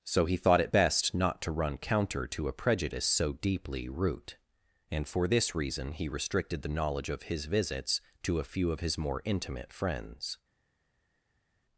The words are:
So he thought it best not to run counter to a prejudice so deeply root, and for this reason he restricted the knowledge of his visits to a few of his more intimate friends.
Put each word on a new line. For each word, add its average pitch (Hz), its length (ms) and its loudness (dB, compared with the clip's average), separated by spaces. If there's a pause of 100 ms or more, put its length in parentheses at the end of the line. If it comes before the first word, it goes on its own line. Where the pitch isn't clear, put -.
So 87 220 4
he 90 120 2
thought 87 240 8
it - 120 0
best 90 420 4
not 90 300 0
to - 80 -2
run 76 260 0
counter 101 500 0
to 76 200 -4
a 65 60 -2
prejudice 82 520 0
so 76 280 0
deeply 67 560 -2
root, 73 480 -2 (540)
and 76 160 -2
for 90 200 2
this 113 280 2
reason 69 380 -4
he 78 160 -4
restricted 80 540 -2
the 76 60 -4
knowledge 76 400 -2
of 73 140 -4
his 73 220 -4
visits 82 560 -2 (220)
to 85 160 0
a 73 60 -2
few 90 260 0
of 78 100 -2
his 82 160 -2
more 71 280 -2
intimate 80 460 -2
friends. 58 680 -6 (1400)